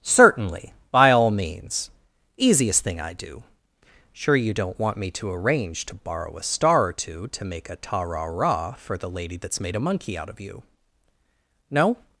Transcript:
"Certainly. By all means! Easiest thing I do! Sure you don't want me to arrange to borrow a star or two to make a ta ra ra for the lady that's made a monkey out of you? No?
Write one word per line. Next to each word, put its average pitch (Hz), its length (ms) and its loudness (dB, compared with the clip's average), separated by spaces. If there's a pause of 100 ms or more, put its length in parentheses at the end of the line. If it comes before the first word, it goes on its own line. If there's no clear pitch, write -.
"Certainly. - 720 4 (180)
By 131 200 8
all 117 200 6
means! 90 600 -6 (460)
Easiest 143 460 2
thing 87 160 -6
I 80 140 -8
do! 82 300 -14 (680)
Sure - 240 0
you 113 180 0
don't 95 260 -4
want 107 180 -2
me 98 140 -4
to 101 200 -6
arrange 92 540 -4
to - 100 -14
borrow 82 420 -8
a 82 60 -12
star 156 420 2
or 87 80 -4
two 82 360 -10
to - 160 -10
make 85 240 -8
a 90 80 -12
ta - 240 -6
ra 82 240 -6
ra 87 480 -2
for - 240 -8
the 90 120 -8
lady 87 280 -8
that's - 220 -10
made 92 160 -6
a 107 40 -2
monkey 143 380 -4
out 80 120 -10
of - 120 -18
you? - 220 -14 (1040)
No? 175 280 2 (220)